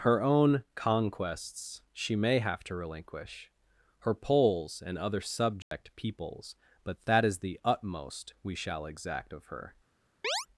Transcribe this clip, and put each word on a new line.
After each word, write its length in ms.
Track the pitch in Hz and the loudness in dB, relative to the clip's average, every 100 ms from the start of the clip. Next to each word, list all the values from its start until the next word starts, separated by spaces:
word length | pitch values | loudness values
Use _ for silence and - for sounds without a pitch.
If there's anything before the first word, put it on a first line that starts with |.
Her 180 | 120 117 | 6 4
own 440 | 135 147 147 139 - - | 6 6 6 4 0 -2
"conquests" 1040 | 113 110 107 - 90 78 - - - - _ | 2 2 2 -2 -4 -4 -10 -14 -14 -16 _
she 240 | - - | -10 -2
may 240 | 107 110 127 | 0 4 2
have 240 | 107 90 | 2 -4
to 140 | - 90 | -6 -8
relinquish, 760 | 85 80 - 76 - - - _ _ _ _ _ | -6 -10 -10 -12 -12 -16 -20 _ _ _ _ _
her 120 | 113 | -2
Poles 680 | 107 - 143 120 90 76 - | -2 4 6 6 4 -4 -10
and 160 | 85 90 | -6 -4
other 240 | 101 101 | -2 -2
subject 720 | - - 117 101 - - - - | -4 0 0 0 -10 -12 -12 -8
peoples, 580 | 110 - 82 - - - _ _ | -8 -6 -10 -10 -16 -20 _ _
but 200 | - 92 | -12 -8
that 200 | - 113 | 4 4
is 140 | 110 95 | 4 0
the 200 | 95 82 | -6 -2
utmost 680 | 120 120 101 82 67 - - _ | 0 0 -2 -8 -10 -12 -16 _
we 140 | 98 | -8
shall 300 | 90 - 80 | -6 -6 -6
exact 480 | 78 78 90 73 - | -8 -8 -6 -6 -8
of 140 | 76 - | -16 -12
her. 280 | 67 - _ _ _ _ _ 453 740 - | -12 -12 _ _ _ _ _ -4 -4 -6